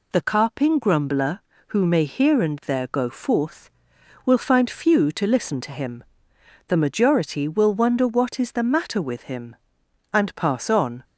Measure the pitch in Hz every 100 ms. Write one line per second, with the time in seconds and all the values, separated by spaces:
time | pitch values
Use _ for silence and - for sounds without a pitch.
0 | _ - - 214 226 - 302 311 220 156
1 | 139 139 139 185 _ _ _ 208 180 170
2 | 147 - 277 285 165 147 - 135 127 143
3 | 123 - - 208 156 - - _ _ _
4 | _ - - 254 - 254 247 - 320 311
5 | 147 - 202 240 - 135 139 131 131 117
6 | - _ _ _ _ - _ 170 147 -
7 | 247 285 - 151 147 165 214 202 233 240
8 | 254 233 247 - 247 - 233 311 339 214
9 | 139 120 - 127 117 117 _ _ _ _
10 | _ 208 202 - 160 127 - 220 127 123
11 | -